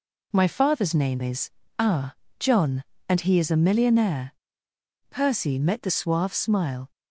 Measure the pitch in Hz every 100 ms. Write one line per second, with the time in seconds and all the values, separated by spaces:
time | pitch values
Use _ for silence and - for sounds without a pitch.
0 | _ _ _ 190 185 - 285 302 165 156
1 | 135 127 123 127 - _ _ - 226 156
2 | 131 _ - _ - 226 151 131 - -
3 | - 180 180 180 160 160 170 208 240 233
4 | 214 139 127 _ _ _ _ _ _ _
5 | _ - 277 247 151 131 151 214 190 -
6 | 170 165 190 - - 208 156 127 131 _
7 | _